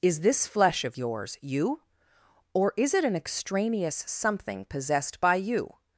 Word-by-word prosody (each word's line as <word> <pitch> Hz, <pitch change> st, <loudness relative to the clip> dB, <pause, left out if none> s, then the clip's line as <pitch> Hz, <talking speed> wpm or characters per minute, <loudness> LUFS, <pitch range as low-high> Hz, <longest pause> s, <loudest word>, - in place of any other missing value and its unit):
"Is 175 Hz, -4 st, +3 dB
this 230 Hz, +8 st, +4 dB
flesh 185 Hz, -8 st, +4 dB
of 130 Hz, -1 st, -6 dB
yours 115 Hz, -5 st, -5 dB
you? 145 Hz, -, -2 dB, 0.7 s
Or 195 Hz, +2 st, +3 dB
is 265 Hz, -, +2 dB
it 385 Hz, -2 st, +4 dB
an 235 Hz, -11 st, +1 dB
extraneous 195 Hz, 0 st, -2 dB
something 195 Hz, -, -2 dB
possessed 140 Hz, +2 st, -2 dB
by 180 Hz, 0 st, +5 dB
you? 210 Hz, +5 st, -2 dB
180 Hz, 150 wpm, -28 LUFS, 140-215 Hz, 0.7 s, by